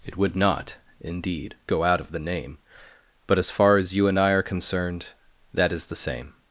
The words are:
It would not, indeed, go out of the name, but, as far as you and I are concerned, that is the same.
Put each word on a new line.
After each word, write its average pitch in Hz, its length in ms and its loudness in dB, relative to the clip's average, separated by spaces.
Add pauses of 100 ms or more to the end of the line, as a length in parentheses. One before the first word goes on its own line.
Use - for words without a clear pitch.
It - 140 -12
would 92 180 0
not, 95 420 0 (220)
indeed, 87 560 -6 (120)
go 82 160 0
out 87 180 2
of - 100 -14
the 82 80 -6
name, 80 380 -6 (720)
but, 95 100 4
as 92 120 2
far 101 280 6
as 95 180 -2
you 101 120 4
and 95 120 2
I 98 120 4
are 95 120 2
concerned, 90 640 -4 (460)
that 87 180 2
is 82 140 -4
the - 100 -8
same. 65 380 -4 (160)